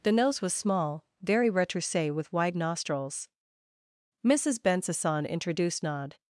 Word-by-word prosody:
The 210 - +4
nose 255 +5 +4
was 185 -2 0
small, 165 -6 0 0.2
very 225 +5 +4
retroussé 180 -4 0
with 155 +2 -5
wide 175 +1 +1
nostrils. 160 -5 -3 0.9
Missus 280 +1 +4
Bensasan 175 -6 +1
introduced 170 +1 -1
nod. 145 -3 -5
175 Hz, 120 wpm, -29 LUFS, 155-200 Hz, 0.9 s, The